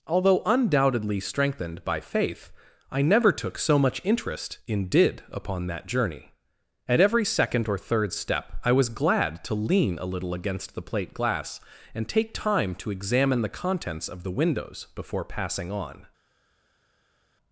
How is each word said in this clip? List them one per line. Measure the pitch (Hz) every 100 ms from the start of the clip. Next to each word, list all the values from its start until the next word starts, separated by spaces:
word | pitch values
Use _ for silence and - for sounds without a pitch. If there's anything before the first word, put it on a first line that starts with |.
| -
Although | 175 190 190
undoubtedly | 185 254 233 143 135 120 104 101
strengthened | - - 139 135 85 82
by | - 80
faith, | - 214 156 85 - - - _ _
I | 139
never | 143 220 226
took | - 98 -
so | - 147
much | 135 -
interest | 185 233 - 78 - - -
in | 104 92
did | 156 180 82 -
upon | - - 92 90
that | 82
journey. | - 123 104 73 - _ _ _ _ _ -
At | 123
every | 202 233
second | 208 - 127 120 110
or | 98
third | - 113 104
step | - - 80 - -
I | 123
was | 131 117
glad | 113 151 214 85 80
to | -
lean | 107 110 190 117 85
a | 92
little | 90 90
against | 87 95 95 -
the | -
plate | - 110 92
glass, | - 120 92 - - - - -
and | 113 113
take | 220 226
time | - 214 196 98
to | 90 107
examine | 98 98 123 135 127
the | 107
contents | - 185 185 - 80 -
of | 90
the | 90
windows | 95 170 110 - - -
before | - - 98
passing | 87 - 95 - 87
on. | 104 73 - - _ _ _ _ _ _ _ _ _ _ _ _ _ _